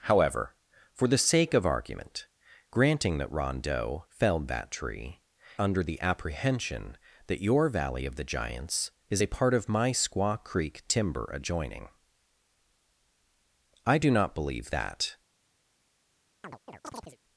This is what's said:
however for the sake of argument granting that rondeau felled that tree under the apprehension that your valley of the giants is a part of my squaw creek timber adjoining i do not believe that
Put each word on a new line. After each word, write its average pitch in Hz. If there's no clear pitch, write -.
however 78
for 127
the 123
sake 165
of 120
argument -
granting 120
that 67
rondeau 67
felled 82
that 60
tree 55
under 98
the 80
apprehension 85
that 82
your 139
valley 67
of 65
the 71
giants 60
is 98
a 101
part 127
of 117
my 113
squaw 104
creek -
timber 80
adjoining 69
i 135
do 151
not 104
believe 69
that -